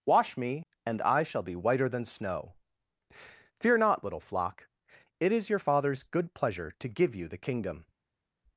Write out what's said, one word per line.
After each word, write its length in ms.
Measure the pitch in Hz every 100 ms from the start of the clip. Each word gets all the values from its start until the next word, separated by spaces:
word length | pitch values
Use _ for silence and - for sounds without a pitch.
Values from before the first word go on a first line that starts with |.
| -
"Wash 280 | 190 233
me, 280 | - 123 143 - _
and 160 | - 110
I 180 | - 135
shall 220 | 165 117
be 120 | 92
whiter 320 | 87 101 127 131
than 180 | 123
snow." 520 | 117 - 101 85 90 - _ _ _ _ _ - - - _ _
"Fear 180 | 226 233
not, 260 | 220 -
little 160 | 101 80
flock. 480 | - 95 90 - - _ _ - _ _
It 120 | 180
is 160 | 226 202
your 120 | 202
Father's 460 | - 143 139 131
good 300 | - 165 170
pleasure 380 | - 127 87 82 -
to 80 | 131
give 260 | 107 175
you 140 | 104 82
the 100 | 92
kingdom." 460 | - 123 92 80 - _ _ _ _ _ _